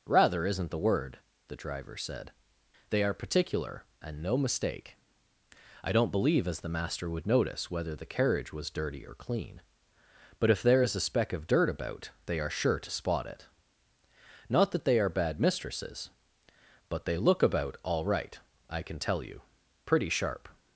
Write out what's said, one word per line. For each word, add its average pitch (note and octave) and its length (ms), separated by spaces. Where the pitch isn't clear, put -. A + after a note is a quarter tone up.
"Rather G2+ 420
isn't F2+ 240
the E2 80
word," D#2+ 400
the C#2+ 80
driver C#2 400
said; - 360
"they G#2 140
are G2+ 100
particular, D2+ 720
and D#2 220
no F#2+ 120
mistake. A#2 600
I - 80
don't G#2+ 200
believe G#2+ 360
as E2+ 140
the E2+ 80
master E2+ 380
would E2 200
notice A2 420
whether E2 260
the - 120
carriage A2+ 440
was D2+ 200
dirty C#2+ 340
or - 80
clean; F#2 480
but A2 100
if A2 140
there B2+ 180
is - 140
a F#2 60
speck - 320
of D#2+ 120
dirt D3+ 240
about B1 400
they E2+ 140
are D2+ 100
sure F#2 300
to - 100
spot - 380
it. - 200
Not F3+ 220
that - 140
they B2 140
are G2+ 100
bad E2 300
mistresses; - 680
but E2 160
they E2+ 140
look E3+ 240
about E2 400
all E2 200
right, F#2 360
I E2 100
can E2 160
tell F2+ 240
you, G1+ 220
pretty B2 240
sharp. - 400